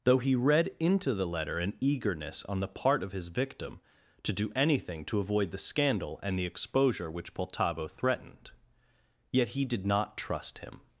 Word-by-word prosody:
Though 125 +1 +7
he 130 +1 +2
read 150 +6 +4
into 170 -4 +3
the 95 -3 -1
letter 85 -1 -2
an 95 +5 -2
eagerness 110 - -1
on 100 -1 -3
the 95 - -1
part 135 +8 +2
of 95 - -6
his 95 -3 -5
victim 130 +10 -4 0.4
to - - +1
do 105 0 -1
anything 130 - +2
to 105 - 0
avoid 100 -2 0
the - - -6
scandal 145 -3 +1
and 95 -2 -1
the 90 - 0
exposure 130 +2 +1
which 85 +2 -8
Poltavo 85 -4 -2
threatened, 130 0 -3 0.8
yet 125 -3 +3
he 135 +4 -1
did 120 -7 -2
not 100 +1 +1
trust - - -4
him. - - -14
105 Hz, 180 wpm, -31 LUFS, 95-135 Hz, 0.8 s, Though